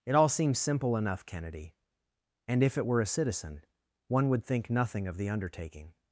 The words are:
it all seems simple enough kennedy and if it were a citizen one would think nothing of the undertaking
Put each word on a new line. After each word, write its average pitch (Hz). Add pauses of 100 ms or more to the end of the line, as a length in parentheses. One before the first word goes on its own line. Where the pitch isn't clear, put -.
it 127
all 151
seems 143
simple 131
enough 104
kennedy 82 (720)
and 123
if 135
it 139
were 120
a 110
citizen 95 (440)
one 135
would 123
think 120
nothing 117
of 87
the 101
undertaking 85 (180)